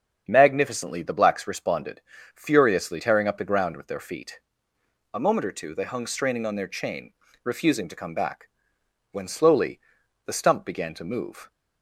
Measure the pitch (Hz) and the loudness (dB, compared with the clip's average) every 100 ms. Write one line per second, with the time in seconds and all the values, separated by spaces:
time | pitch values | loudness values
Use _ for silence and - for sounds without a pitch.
0 | _ _ - 120 139 135 135 107 - 87 | _ _ 4 8 8 6 -2 -4 -6 -8
1 | 82 90 92 - - 95 - 82 71 - | -6 4 4 4 -8 -4 -2 -2 -4 -14
2 | _ - - _ - 147 127 90 - 82 | _ -20 -20 _ 2 4 6 2 -2 -4
3 | 117 107 104 98 92 101 87 71 - 73 | 2 2 2 -2 0 0 0 -6 -10 -10
4 | - 82 - - _ _ _ _ _ _ | -8 -12 -12 -20 _ _ _ _ _ _
5 | _ 107 165 220 107 - 80 80 - 127 | _ -2 0 0 -4 -8 -10 -8 -6 -6
6 | 117 - 135 120 110 104 92 - - 73 | -8 -4 -2 -2 -4 -4 -6 -6 -8 -8
7 | 60 _ _ _ - 117 165 127 85 - | -14 _ _ _ -8 0 0 0 -4 -10
8 | 90 82 80 69 - _ _ _ _ _ | -8 -4 -4 -6 -20 _ _ _ _ _
9 | _ 98 92 - 160 139 78 - _ _ | _ -12 -10 4 6 6 2 -4 _ _
10 | _ _ - - 175 143 - 90 82 78 | _ _ -10 0 2 2 -4 -6 -6 -6
11 | 85 117 53 - - _ _ _ | -8 -6 -8 -12 -20 _ _ _